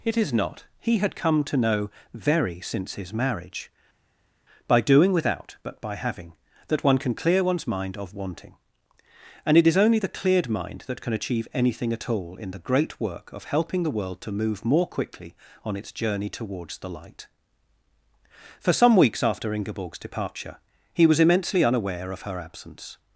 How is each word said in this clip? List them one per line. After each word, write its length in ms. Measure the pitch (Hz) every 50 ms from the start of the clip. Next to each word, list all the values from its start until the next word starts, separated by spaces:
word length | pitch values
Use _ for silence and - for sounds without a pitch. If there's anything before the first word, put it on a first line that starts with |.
| _
It 140 | 226 214
is 160 | 233 214 151 123
not, 320 | 110 92 82 - - - _ _ _
he 180 | - 226 233
had 180 | 190 196 196 -
come 280 | - - 165 156 151 143
to 140 | - -
know 340 | 131 113 113 110 104 104 101 _ - - _ -
very 460 | 113 95 151 156 170 127 92 85 87
since 360 | - - - 104 92 - -
his 180 | - 92 85 104
marriage, 580 | 110 127 135 113 87 87 87 - - - - _ _ _ _ _ _ _ _ _ _ _ _ _ _ _ _ _ _ _
by 140 | - 123 120
doing 320 | 110 - 135 139 175 196 190
without 440 | 170 - 113 82 - - - - _ _
but 180 | 117 - _ -
by 120 | 107 104
having 380 | 98 - 123 - - 85 85 - _ _ _ _ _ _ -
that 140 | 156 147 -
one 140 | 139 135
can 160 | 127 - 127 113
clear 300 | - - 160 180 190 185
one's 240 | 180 180 170 -
mind 280 | 120 101 95 95 95 95
of 180 | 110 101 87 98
wanting; 400 | 98 98 95 87 - - 87 92 _ _ _ _ _ _ _ _ _ _ _ _ - - - - - _
and 100 | 151 151
it 120 | 170 156
is 100 | 165 156
only 220 | 185 208 226 226 220
the 100 | 202 180
cleared 400 | - - - 185 185 185 151 120
mind 360 | 110 95 87 87 85 85 -
that 120 | - 127 -
can 140 | - 123 113
achieve 340 | 104 - - 123 113 113 - -
anything 400 | 131 123 127 113 - 120 117 113
at 160 | 113 - -
all 280 | 117 101 87 85 90
in 160 | - 104 92 92
the 120 | 90 -
great 340 | - 127 139 156 156 - _
work 320 | 123 98 85 - _ - -
of 120 | 120 -
helping 380 | - - 151 165 - - 180 170
the 100 | 156 117
world 260 | 107 95 92 92 - -
to 80 | 110
move 340 | 101 101 110 110 107 104 -
more 220 | 113 135 170 180
quickly 480 | - - - 123 - - - 92 87 _ _ - - - - _
on 140 | 110 101
its 140 | 98 95 -
journey 400 | - - 113 110 104 98 101 101
towards 480 | - - 117 98 98 90 87 82 - -
the 100 | - 92
light. 380 | 87 78 82 98 - - - _ _ _ _ _ _ _ _ _ _ _ _ _ _ _ _ _ _ _ _ _ _ - - - - _
For 140 | - 180 165
some 240 | - 240 247 233
weeks 260 | 196 151 117 - - 135
after 300 | 117 101 - - 110 107
Ingeborg's 460 | 107 98 95 90 101 92 82 - -
departure 580 | - - - 113 104 - _ - - 85 80 _ _ _ _ _ _ _
he 140 | _ - 170
was 140 | 160 156 143
immensely 440 | 165 165 175 190 175 - - 185 147
unaware 480 | 120 127 120 98 101 90 87 92 92
of 120 | 95 - -
her 180 | 104 92 90
absence. 560 | 82 78 - - - 82 80 - - - - _ _ _ _